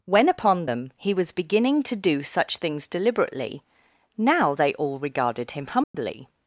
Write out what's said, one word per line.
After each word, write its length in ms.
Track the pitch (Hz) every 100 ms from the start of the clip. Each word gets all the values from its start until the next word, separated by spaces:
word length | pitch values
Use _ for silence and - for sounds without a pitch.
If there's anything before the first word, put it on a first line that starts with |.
When 220 | - 202 294
upon 380 | - 208 180
them 280 | 156 120 131
he 180 | _ 196
was 200 | 190 175
beginning 500 | - 160 208 247 294
to 120 | 262
do 280 | 220 185 143
such 340 | 143 - - -
things 300 | 165 147 -
deliberately, 760 | 175 214 220 - 135 113 143 _ _ _ _ _ -
now 380 | 247 339 170
they 200 | 143 143
all 260 | - 147 139
regarded 520 | 143 135 123 117 120
him 160 | 147 139
humbly. 600 | 254 285 - 107 113 131 _